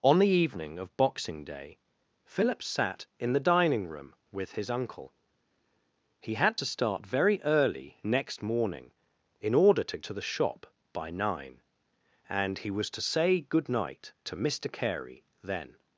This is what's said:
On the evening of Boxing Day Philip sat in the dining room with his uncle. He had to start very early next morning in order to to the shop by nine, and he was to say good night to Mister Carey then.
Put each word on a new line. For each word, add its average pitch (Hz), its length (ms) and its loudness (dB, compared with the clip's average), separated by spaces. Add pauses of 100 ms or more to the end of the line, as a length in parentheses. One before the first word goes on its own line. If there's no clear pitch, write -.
On 143 140 8
the 196 100 6
evening 107 520 0
of 98 180 -10
Boxing 85 460 0
Day 73 340 -12 (480)
Philip 240 380 -2
sat - 420 -2 (140)
in 120 140 0
the 139 140 2
dining 160 400 4
room 73 280 -12 (160)
with 98 220 -6
his 104 140 -4
uncle. 120 460 -6 (1040)
He - 140 -6
had 165 240 2
to - 100 -6
start 107 400 -2
very 147 380 2
early 113 580 2
next 120 400 -2
morning 104 500 -2 (500)
in 107 140 2
order 170 280 6
to - 220 -8
to - 100 -10
the 95 160 -6
shop - 380 -2 (260)
by 82 180 -6
nine, 82 480 -4 (680)
and 98 300 0
he 104 120 -6
was 101 200 -2
to - 100 -12
say 175 380 2
good 156 300 0
night 92 420 -2 (140)
to - 100 -8
Mister 123 320 -2
Carey 67 560 -4 (220)
then. 82 340 -8 (200)